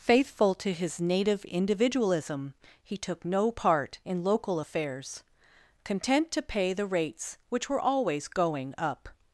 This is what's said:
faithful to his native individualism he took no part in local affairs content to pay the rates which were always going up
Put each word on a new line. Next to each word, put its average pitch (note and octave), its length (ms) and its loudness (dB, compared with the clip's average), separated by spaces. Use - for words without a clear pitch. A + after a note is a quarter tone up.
faithful A#3 540 4
to - 180 -4
his E3 260 -4
native F#3+ 460 2
individualism F#3 1080 0
he G3+ 140 -10
took - 300 -8
no G3 260 2
part E3 540 0
in F3+ 180 -4
local G3 380 0
affairs D3 640 -6
content C4 480 0
to D4 100 -2
pay F#3+ 300 0
the G3+ 120 -2
rates F3 520 -2
which A#3+ 200 -2
were C#4 100 0
always A3 480 0
going D3 500 0
up D3 300 -4